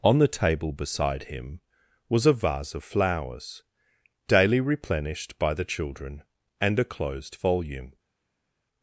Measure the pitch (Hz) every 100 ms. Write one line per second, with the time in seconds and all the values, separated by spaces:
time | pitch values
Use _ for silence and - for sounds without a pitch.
0 | 101 139 147 - 87 78 80 71 73 -
1 | 71 69 - 65 64 80 _ _ _ _
2 | _ 117 139 127 82 69 73 76 - 98
3 | 95 85 64 62 - - _ _ _ _
4 | _ _ - 98 98 127 131 147 - 78
5 | 73 78 - - 78 76 76 - 73 69
6 | 69 71 _ _ _ _ 101 104 120 -
7 | 73 67 - - 92 90 78 67 64 _
8 | _ _ _ _ _ _ _ _